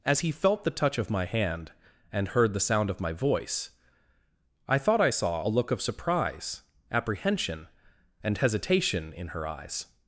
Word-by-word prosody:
As 145 0 +4
he 165 - 0
felt 195 +7 +2
the 165 - +1
touch 140 -1 +1
of 115 -3 -2
my 95 -4 0
hand 90 -6 -2 0.4
and 100 -2 -1
heard 115 -1 +4
the 100 - -2
sound 105 +1 +3
of 95 - -4
my 80 - -2
voice, 80 - -1 1.0
I 135 - +4
thought 215 +10 +4
I 200 - +6
saw 85 0 0
a - - +1
look 120 +2 +1
of - - 0
surprise, - - -2 0.3
apprehension 115 - -1 0.5
and 105 -1 -1
hesitation 110 - +2
in 85 +1 -10
her 80 -1 -6
eyes. 75 -2 -6
105 Hz, 175 wpm, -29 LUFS, 90-140 Hz, 1.0 s, I